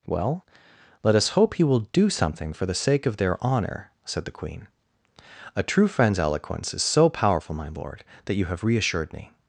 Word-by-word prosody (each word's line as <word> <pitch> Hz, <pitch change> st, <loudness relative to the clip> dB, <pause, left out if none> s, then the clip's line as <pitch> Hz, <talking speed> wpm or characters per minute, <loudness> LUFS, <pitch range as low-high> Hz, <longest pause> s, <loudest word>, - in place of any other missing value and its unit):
"Well, 160 Hz, +8 st, -3 dB, 0.6 s
let 110 Hz, 0 st, +4 dB
us 105 Hz, 0 st, +5 dB
hope 215 Hz, +4 st, +3 dB
he 170 Hz, -, +2 dB
will 125 Hz, -8 st, +2 dB
do 200 Hz, +4 st, +4 dB
something 80 Hz, -, -3 dB
for 95 Hz, -, -5 dB
the 95 Hz, -, -3 dB
sake 140 Hz, +8 st, +1 dB
of 110 Hz, -6 st, -1 dB
their 95 Hz, -2 st, -1 dB
honor," 130 Hz, 0 st, -2 dB
said -, -, -6 dB
the -, -, -9 dB
queen. -, -, -12 dB, 0.9 s
"A -, -, -1 dB
true 205 Hz, +2 st, +3 dB
friend's 110 Hz, -, +2 dB
eloquence 75 Hz, -2 st, -3 dB
is -, -, 0 dB
so 160 Hz, +2 st, +5 dB
powerful, 100 Hz, -, -1 dB
my 75 Hz, -2 st, -9 dB
lord, 80 Hz, -, -12 dB, 0.2 s
that 100 Hz, -, -3 dB
you 100 Hz, -2 st, -1 dB
have 90 Hz, +3 st, -7 dB
reassured 100 Hz, -8 st, 0 dB
me. -, -, -15 dB
110 Hz, 195 wpm, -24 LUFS, 90-140 Hz, 0.9 s, us